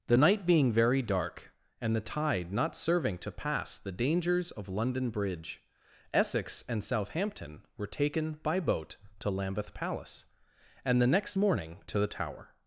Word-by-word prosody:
The 120 - +6
night 180 - +6
being 155 -9 +6
very 120 +4 +4
dark, 100 -6 -3 0.3
and 115 0 0
the 110 - +2
tide 110 - -1
not 125 +10 0
serving 160 - +1
to - - -6
pass - - -2
the 100 - -8
dangers 175 - +1
of 105 -2 -10
London 120 +6 -1
Bridge, 95 -7 -4 0.5
Essex - - +2
and 115 -4 -1
Southampton 110 - -3
were 105 - -4
taken 145 +9 -1
by 155 +4 -1
boat 80 - -1 0.2
to 105 - -1
Lambeth 95 +2 -3
Palace, - - -3 0.6
and 125 -1 +4
the 120 - +6
next 195 +7 +2
morning 105 - +1
to 105 - 0
the 105 - +3
Tower. - - -7
120 Hz, 160 wpm, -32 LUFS, 100-155 Hz, 0.6 s, The